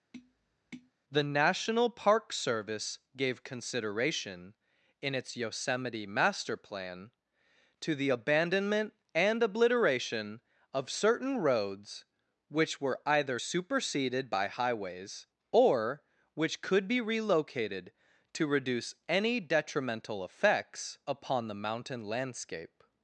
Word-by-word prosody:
The 150 Hz, +1 st, +3 dB
National 185 Hz, +11 st, +3 dB
Park 215 Hz, 0 st, +3 dB
Service 110 Hz, -1 st, -2 dB, 0.2 s
gave 130 Hz, -2 st, -2 dB
consideration, 110 Hz, -, -3 dB, 0.5 s
in 140 Hz, -1 st, -1 dB
its 125 Hz, -1 st, -5 dB
Yosemite 120 Hz, -1 st, -3 dB
Master 195 Hz, -, +1 dB
Plan, 95 Hz, +1 st, -11 dB, 0.7 s
to 160 Hz, -, -1 dB
the 140 Hz, 0 st, 0 dB
abandonment 190 Hz, -, +2 dB, 0.2 s
and 210 Hz, +8 st, +4 dB
obliteration 140 Hz, -, +2 dB, 0.3 s
of 135 Hz, 0 st, -3 dB
certain 245 Hz, +5 st, +2 dB
roads 100 Hz, -, -1 dB, 0.5 s
which 160 Hz, 0 st, +1 dB
were 135 Hz, -2 st, -1 dB
either 145 Hz, -4 st, +3 dB
superseded 135 Hz, -, -1 dB
by 95 Hz, +1 st, +1 dB
highways 100 Hz, -5 st, -4 dB, 0.3 s
or -, -, +5 dB, 0.3 s
which 160 Hz, 0 st, -2 dB
could 190 Hz, 0 st, +2 dB
be 250 Hz, 0 st, +2 dB
relocated 165 Hz, -, -1 dB, 0.4 s
to 165 Hz, -, 0 dB
reduce 130 Hz, -5 st, -1 dB
any 215 Hz, +9 st, +2 dB
detrimental 140 Hz, -, -1 dB
effects -, -, +1 dB
upon 125 Hz, -4 st, -3 dB
the 105 Hz, -, -7 dB
mountain 110 Hz, +3 st, -6 dB
landscape. 125 Hz, +3 st, -7 dB
135 Hz, 100 wpm, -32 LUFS, 110-180 Hz, 0.7 s, or